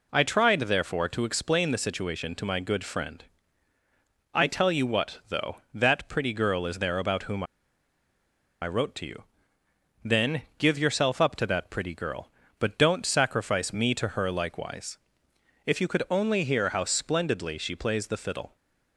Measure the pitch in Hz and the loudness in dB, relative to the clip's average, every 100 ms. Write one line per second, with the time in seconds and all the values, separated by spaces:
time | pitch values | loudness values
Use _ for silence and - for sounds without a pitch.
0 | _ 143 143 - 233 190 110 98 85 87 | _ 0 2 4 4 4 2 2 2 -2
1 | 85 - 117 - - 160 170 117 107 - | -2 -2 -2 -4 0 0 2 0 -2 -4
2 | 92 78 82 85 104 92 92 101 - 95 | -4 -4 -6 -6 -4 -4 -2 -2 -2 -6
3 | 76 78 - _ _ _ _ _ _ _ | -6 -12 -20 _ _ _ _ _ _ _
4 | _ _ _ - 139 - 185 160 127 107 | _ _ _ 0 0 2 2 4 2 2
5 | - - _ 80 - - _ 104 123 143 | 0 -6 _ -4 -4 -10 _ 2 2 2
6 | - - 135 110 107 92 87 90 95 90 | -2 -4 -2 0 0 2 -2 -2 -2 0
7 | 95 98 - 101 95 _ _ _ _ _ | 0 -2 -2 -6 -6 _ _ _ _ _
8 | _ _ _ _ _ _ 87 95 147 - | _ _ _ _ _ _ -4 -2 -2 -6
9 | 73 - - _ _ _ _ _ _ _ | -12 -12 -18 _ _ _ _ _ _ _
10 | 107 110 120 156 - _ 151 143 147 - | 2 2 2 -2 -8 _ 2 4 0 2
11 | 135 - 160 - 107 90 - - 90 80 | 0 4 0 2 0 0 -2 -6 -6 -6
12 | 82 64 - _ _ _ 110 - 151 185 | -6 -6 -10 _ _ _ -2 4 4 4
13 | - - 135 113 - 98 90 101 120 120 | 0 2 2 0 0 0 0 0 0 0
14 | 107 - 92 90 85 - - - - - | -2 0 -2 0 -4 -6 -10 -10 -12 -16
15 | _ _ _ _ _ _ - 147 185 - | _ _ _ _ _ _ -2 0 0 0
16 | - 180 220 208 135 131 95 98 90 - | 0 0 0 0 2 2 2 0 -2 -4
17 | - 160 170 101 82 78 - 90 117 110 | 0 -2 0 -2 -4 -6 -8 -4 -2 -2
18 | - 107 - 90 - _ _ _ _ | -2 -6 -4 -8 -10 _ _ _ _